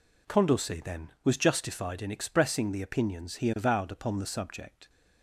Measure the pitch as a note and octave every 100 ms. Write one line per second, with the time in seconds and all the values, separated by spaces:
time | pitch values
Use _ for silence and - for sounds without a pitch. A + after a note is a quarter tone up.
0 | _ _ - G3+ F#3 B2 - E2+ F#2+ E2+
1 | D#2+ _ C#3 B2+ E3 - - - F#2 F#2
2 | G2+ G#2 - E3+ D3 - G#2+ G2 F#2 -
3 | A2 F2 F2 - A#2+ G#2+ A#2+ A2+ F#2 G2
4 | A#2+ G2+ F#2+ - F#2 - E2 _ - _
5 | _ _